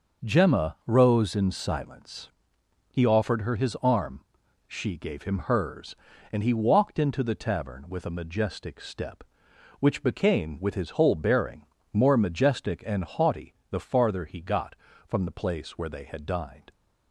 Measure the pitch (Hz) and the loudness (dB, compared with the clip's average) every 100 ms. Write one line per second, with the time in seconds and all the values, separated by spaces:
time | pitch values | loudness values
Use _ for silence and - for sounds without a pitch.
0 | _ _ 117 139 190 104 78 - - 120 | _ _ 0 4 6 4 0 -4 2 6
1 | 127 117 107 104 95 - - 76 123 127 | 6 6 2 0 0 -2 -4 -4 -6 -18
2 | - - - _ _ _ _ _ _ - | -18 -18 -18 _ _ _ _ _ _ 0
3 | 120 110 - 113 104 107 127 - 127 113 | 4 4 2 -2 -2 -2 -2 0 2 2
4 | 80 67 _ _ _ _ _ - 110 82 | -2 -12 _ _ _ _ _ -6 -6 -4
5 | 85 73 - 95 - 120 78 - - - | -8 -6 -2 -2 0 0 0 -10 -18 -20
6 | _ - - 104 110 113 110 180 202 - | _ -20 -6 -2 0 2 4 4 2 0
7 | 147 135 117 104 - 87 78 67 78 90 | -2 0 -2 -2 -2 -4 -4 -12 -10 -8
8 | 87 85 85 90 107 - 90 - - - | -6 -8 -6 -4 -4 -4 -12 -12 -16 -8
9 | 78 - - _ _ _ - - 143 - | -8 -10 -20 _ _ _ -20 0 0 0
10 | 131 - 202 156 80 76 98 95 85 - | -4 0 2 2 -2 -4 -4 -4 -6 2
11 | 156 87 101 123 71 64 _ _ _ 101 | 2 2 2 0 0 -10 _ _ _ 2
12 | 131 131 98 82 135 127 104 85 104 101 | 4 4 2 2 2 2 -6 -6 -4 -4
13 | 87 - 160 98 - _ _ 92 - 127 | -4 0 0 0 -12 _ _ -8 0 2
14 | 117 95 85 87 90 101 - - _ - | 2 0 -6 -10 -4 -4 -4 -16 _ -20
15 | _ 104 90 - 95 85 - - 82 73 | _ -2 -2 -2 -4 -4 -8 -8 -8 -8
16 | 67 - 76 87 71 - - _ _ _ | -12 -12 -6 -6 -6 -14 -20 _ _ _
17 | _ | _